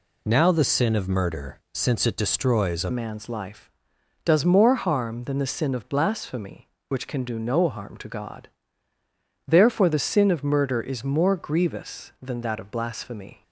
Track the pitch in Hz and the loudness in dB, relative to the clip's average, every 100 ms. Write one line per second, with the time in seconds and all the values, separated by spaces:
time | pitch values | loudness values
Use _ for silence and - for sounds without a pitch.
0 | _ _ - 120 175 165 139 - 120 110 | _ _ 0 4 4 4 2 2 2 2
1 | 95 92 90 85 69 - _ - - 113 | 2 0 0 -2 -8 -14 _ -2 0 2
2 | 117 - 101 - 131 113 95 85 90 123 | 0 0 -2 0 2 2 0 -2 -2 -4
3 | 113 107 - 113 95 107 _ _ _ _ | -6 -8 -8 -8 -8 -14 _ _ _ _
4 | _ _ - 156 156 185 226 254 180 139 | _ _ 2 2 4 6 6 4 0 -2
5 | 117 117 120 139 135 - 143 127 - 139 | -2 -6 -4 -2 -2 -2 -2 -2 -2 0
6 | 170 220 - 120 101 113 _ _ _ 135 | 0 -2 -8 -8 -8 -14 _ _ _ -4
7 | - 139 123 113 113 143 170 104 101 - | -2 -6 -4 -4 0 2 0 -2 -12 -14
8 | 110 107 104 - - _ _ _ _ _ | -10 -8 -8 -12 -18 _ _ _ _ _
9 | _ _ _ _ - 160 226 - 180 147 | _ _ _ _ 4 6 6 4 2 2
10 | - 208 202 165 143 147 139 123 - 123 | 2 2 4 2 0 0 0 -2 -2 -6
11 | 135 143 185 190 - 160 175 107 - - | -2 0 2 0 -2 0 0 -2 -10 -14
12 | - _ 127 120 113 107 101 113 117 - | -16 _ -6 -4 -4 -4 -6 -4 -4 -6
13 | - 110 95 - _ | -10 -10 -12 -18 _